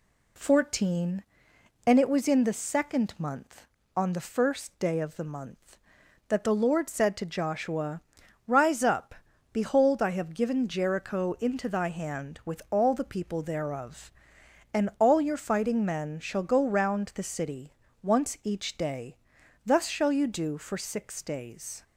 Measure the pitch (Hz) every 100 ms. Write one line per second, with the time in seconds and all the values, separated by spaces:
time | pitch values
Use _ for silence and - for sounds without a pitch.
0 | _ _ _ - - 285 285 - 190 175
1 | 175 190 - _ _ _ _ _ - 247
2 | 262 277 269 269 226 208 - 285 285 285
3 | 214 - 156 135 - - - _ _ -
4 | 185 175 - - 254 277 - _ 180 165
5 | 156 - 156 147 131 - _ - _ _
6 | _ _ _ 208 220 214 233 311 285 -
7 | 214 202 170 185 160 156 - 160 151 160
8 | _ - - _ - 254 311 262 240 131
9 | - - _ _ _ 226 208 277 269 277
10 | 202 185 165 160 233 262 233 175 185 190
11 | - 190 180 - 247 254 233 185 175 170
12 | 156 143 139 151 - 160 - 208 247 254
13 | - 190 175 165 160 156 151 139 120 -
14 | - _ _ - - - _ 214 202 -
15 | 226 311 294 294 - 214 220 233 202 156
16 | 151 156 - 196 180 254 269 202 196 202
17 | 202 - 185 - 156 135 143 _ _ _
18 | 185 233 285 - 208 202 - - 156 131
19 | 120 - _ _ - _ 208 311 - -
20 | 294 285 277 190 156 147 - 190 - -
21 | - - - 143 120 - - - _